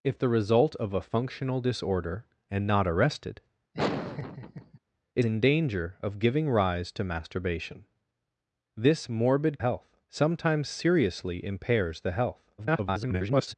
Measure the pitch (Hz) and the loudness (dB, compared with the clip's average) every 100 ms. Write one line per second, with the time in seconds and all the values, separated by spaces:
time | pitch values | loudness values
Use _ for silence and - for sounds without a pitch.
0 | 139 - 131 117 101 113 123 - 107 95 | -4 -2 0 2 4 4 4 0 -2 -2
1 | - 113 127 - 131 131 123 120 92 92 | 0 -2 -2 -4 -4 -2 -2 -2 -2 -2
2 | 82 85 - _ _ 101 101 101 90 85 | -2 -8 -10 _ _ -2 2 2 4 4
3 | 139 - - - _ _ _ - - - | 2 0 -10 -12 _ _ _ -4 -2 -2
4 | - - - - - - - - _ _ | -6 -10 -10 -12 -14 -16 -18 -20 _ _
5 | _ - 117 110 123 156 156 101 85 - | _ 0 2 4 4 4 0 -2 -4 -6
6 | 101 101 117 143 156 113 92 87 87 - | -8 0 2 2 2 2 2 0 -4 -4
7 | 95 82 - 92 90 85 - 78 - _ | -4 -4 -6 -4 -2 -4 -6 -14 -20 _
8 | _ _ _ _ _ _ _ - 120 151 | _ _ _ _ _ _ _ 2 2 2
9 | - 113 120 139 156 147 120 95 _ _ | -2 0 2 2 0 -2 -4 -4 _ _
10 | _ - 151 170 165 151 135 - 165 180 | _ 0 0 2 0 0 -2 -2 2 4
11 | 101 - 92 87 95 98 - 117 87 80 | 2 0 -6 -6 -6 -6 0 2 0 -4
12 | 95 87 120 - _ - 113 160 98 95 | -4 -2 -2 -4 _ -10 -2 -2 0 -2
13 | 127 92 98 135 - | -2 -4 0 0 0